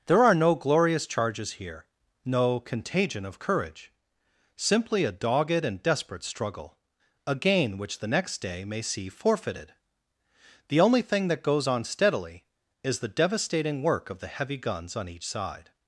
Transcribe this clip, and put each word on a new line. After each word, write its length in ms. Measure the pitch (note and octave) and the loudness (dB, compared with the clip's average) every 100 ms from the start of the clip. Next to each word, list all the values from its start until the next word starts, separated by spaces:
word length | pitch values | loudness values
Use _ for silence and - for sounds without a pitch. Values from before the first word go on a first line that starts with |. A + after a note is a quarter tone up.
| - | 4
There 160 | F3+ | 6
are 100 | B3 | 8
no 220 | E3+ E3 | 8 4
glorious 500 | E3 C3 D3+ E3 D#3+ | 4 4 4 4 2
charges 480 | - - A#2 A2 G#2 | -2 0 0 -2 -10
here, 320 | - F#2 D#2+ _ _ _ _ | -8 -12 -12 _ _ _ _
no 340 | C3 B2+ B2 B2 | -2 2 2 0
contagion 640 | - A#2 - F3 G3 G#2+ | -4 -6 -2 -2 -2 -4
of 140 | F#2+ - | -10 -8
courage; 560 | - F#3 D#2+ - - _ _ _ _ _ _ | -2 -2 -2 -12 -20 _ _ _ _ _ _
simply 480 | - - G#3+ A3+ G#3 | -6 0 0 2 0
a 80 | C3+ | 0
dogged 520 | F#2 A#2 C3 D#3 E3+ | 0 0 2 2 0
and 200 | C#3 F#2+ | -2 -2
desperate 400 | D#3+ D3+ - F2+ | 0 0 -4 -12
struggle 560 | - - G#2 F#2 D2 _ _ _ _ _ - | -12 -6 -6 -6 -14 _ _ _ _ _ -6
a 80 | |
gain 420 | C3+ F#3+ G3 B2 G2 | 0 2 2 0 -4
which 220 | G2+ - | -8 -6
the 80 | G#2+ | -2
next 320 | D3+ F#3 - | -2 -2 -8
day 260 | G2 F2 | -8 -8
may 160 | G2 A2 | -8 -8
see 260 | A2 - F#2 | -6 -8 -8
forfeited. 680 | - A3 A3 - F2+ - _ _ _ _ _ _ _ - - _ | -2 0 0 -2 -8 -14 _ _ _ _ _ _ _ -20 -20 _
The 100 | C#3+ | 6
only 240 | G3+ B3 | 6 6
thing 240 | - G3+ F#3 | 2 0 0
that 160 | D3+ | 0
goes 240 | - D3 C3 | 2 2 2
on 160 | B2 | -2
steadily 640 | A2+ - G2+ C3 E2+ F2 _ _ _ _ | -2 2 2 2 -8 -14 _ _ _ _
is 140 | C3+ B2 | -4 -4
the 100 | A2+ | -4
devastating 760 | B2 F3 G#3+ - E3 D3+ C#3+ | 0 0 0 -2 -2 -2 -2
work 260 | D#3 B2 - | 0 0 -4
of 100 | F#2+ | -10
the 80 | - | -10
heavy 300 | - C3 C#3 | -6 -6 -4
guns 380 | A#2+ F2+ F2 | -4 -4 -6
on 120 | A#2 F#2 | -8 -8
each 200 | E2+ | -10
side. 440 | - A2 F#2+ D2+ - _ | -8 -6 -6 -10 -18 _